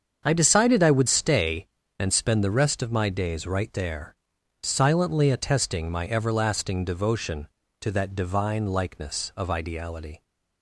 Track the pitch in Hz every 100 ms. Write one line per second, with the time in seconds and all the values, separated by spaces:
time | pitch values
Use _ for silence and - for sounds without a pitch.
0 | _ _ 151 165 160 202 240 247 165 135
1 | 131 - - 135 82 80 - _ _ -
2 | 95 - - 110 101 110 143 - 113 113
3 | 104 95 87 82 87 95 110 - 90 78
4 | 76 _ _ _ _ _ - - 139 165
5 | 175 156 143 127 - 135 - 90 82 85
6 | 87 113 113 110 110 101 - 92 90 90
7 | 104 113 - 78 76 _ _ _ 113 98
8 | 98 98 87 101 104 110 104 95 92 -
9 | 76 - - - 90 82 82 82 85 82
10 | 78 80 _ _ _ _